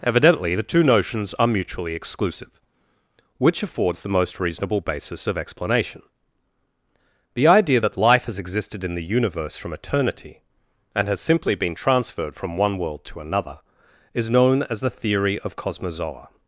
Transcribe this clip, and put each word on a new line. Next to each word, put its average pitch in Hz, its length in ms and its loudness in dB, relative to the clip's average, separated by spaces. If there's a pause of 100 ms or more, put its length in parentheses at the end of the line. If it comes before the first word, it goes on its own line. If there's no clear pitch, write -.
Evidently 120 520 4
the 107 80 -2
two 170 200 2
notions 110 520 2
are 117 120 2
mutually 90 460 -2
exclusive. - 640 -6 (800)
Which 151 260 2
affords 92 380 -2
the 98 160 -2
most 92 220 0
reasonable 92 420 -2
basis - 460 -6
of 95 100 -4
explanation? 98 640 -4 (1300)
The 131 120 4
idea 165 320 6
that 107 180 0
life 120 280 4
has 98 140 -6
existed 92 440 -4
in 87 120 -4
the 87 80 -4
universe 85 540 -2
from 85 160 -8
eternity - 680 -4 (540)
and 101 120 0
has 101 140 -2
simply 160 340 2
been 87 200 -2
transferred 117 600 -2
from 85 220 -6
one 101 220 2
world 78 260 -6
to - 140 -12
another 76 400 -4 (540)
is 113 160 -4
known 127 340 4
as 110 180 -4
the 107 80 -2
theory 101 500 0
of - 160 -8
'cosmozoa.' 82 760 -6 (180)